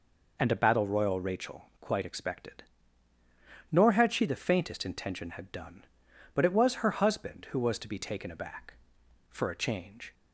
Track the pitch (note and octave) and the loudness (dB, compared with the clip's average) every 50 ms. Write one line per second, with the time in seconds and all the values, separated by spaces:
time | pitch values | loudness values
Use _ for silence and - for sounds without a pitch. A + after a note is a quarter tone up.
0 | _ _ _ _ _ _ _ - C#3+ A2 A2+ - A2+ A2 A2+ A#2 G#2 G2 G2+ G#2 | _ _ _ _ _ _ _ -2 0 0 2 4 4 4 6 4 2 2 2 2
1 | G#2 G2+ F#2 F#2 F#2 F#2+ F#2 F2+ - - - - - _ _ _ - - A#2 G2+ | 2 2 0 0 -2 -4 -4 -4 -8 -12 -12 -16 -18 _ _ _ -6 -4 -2 -2
2 | F#2+ F2 - - - F2+ F2 - - - - - - _ _ _ _ _ _ _ | -2 -6 -10 -6 -6 -6 -8 -8 -14 -18 -18 -18 -20 _ _ _ _ _ _ _
3 | _ _ _ _ _ _ _ _ _ - - - - _ D#3 E3+ G3+ A#3 G3 A3 | _ _ _ _ _ _ _ _ _ -20 -20 -20 -8 _ 4 6 6 6 6 6
4 | A#3+ A3 - - A3+ D#3 C3+ - - - F3+ F#3 D#3+ - - - - F#2 F2 - | 4 2 2 0 0 0 -2 -4 0 2 2 2 2 -2 -8 -6 -6 -6 -6 -6
5 | - G2+ F#2 - - F2 - - F#2 - - F2+ E2+ - F2 G2 - _ _ _ | -6 -6 -6 -6 -10 -10 -10 -12 -14 -12 -12 -12 -12 -12 -16 -20 -20 _ _ _
6 | _ _ _ - - - _ C#3+ D3 F3+ F3+ G#3+ B3 B3+ - - - G#3+ - - | _ _ _ -20 -20 -4 _ 2 2 4 6 4 4 4 2 2 0 0 2 4
7 | G3 A3 G#3 - - - - - - - - C3+ A#2+ A#2 G#2+ - - G#2+ G#2+ F#2+ | 2 2 2 0 -8 -14 -14 -14 -14 -4 -2 0 0 0 0 -2 -6 -8 -8 -8
8 | - - G#2+ F#2+ - F#2 E2 D#2+ F#2 E2 - - - - - - - _ _ _ | -6 -6 -6 -6 -6 -10 -8 -8 -10 -10 -10 -14 -16 -18 -20 -20 -20 _ _ _
9 | _ _ - _ _ _ - - A#2+ F#2+ E2+ - - - A2+ F#2 F2 G2 G2+ A#3+ | _ _ -20 _ _ _ -4 -4 -2 -2 -2 -4 -4 -4 -4 -6 -8 -14 -16 -16
10 | - - _ _ _ _ | -16 -18 _ _ _ _